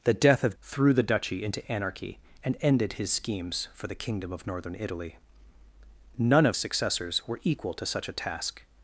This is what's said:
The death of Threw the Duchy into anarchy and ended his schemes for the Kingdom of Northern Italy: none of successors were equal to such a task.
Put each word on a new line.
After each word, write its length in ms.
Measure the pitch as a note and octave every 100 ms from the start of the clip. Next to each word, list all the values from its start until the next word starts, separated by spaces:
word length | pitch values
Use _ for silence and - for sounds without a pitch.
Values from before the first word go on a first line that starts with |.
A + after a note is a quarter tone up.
The 100 | -
death 280 | A2+ C#3+ C3
of 120 | B2 -
Threw 320 | - C#3+ C#3+
the 160 | B2 A2+
Duchy 340 | A2 - F#2
into 220 | G#2 - -
anarchy 480 | A2 F#2+ - G2 - - -
and 120 | C3 C3
ended 320 | D3 C3 G#2
his 180 | - G2+
schemes 560 | - - G2+ F2+ - -
for 140 | - -
the 80 |
Kingdom 360 | F#2+ - G#2 F2+
of 140 | F2+
Northern 300 | - F2+ F2
Italy: 420 | F#2+ G#2+ F2 E2+ - _ - - - - - - - - -
none 260 | A#2 C#3+
of 120 | C#3+ -
successors 720 | G#2+ - A2 - F2 - -
were 140 | A#2
equal 320 | - D3 F#2
to 120 | - G2
such 220 | G2 -
a 40 |
task. 500 | F#2 F#2 E2 - - _ _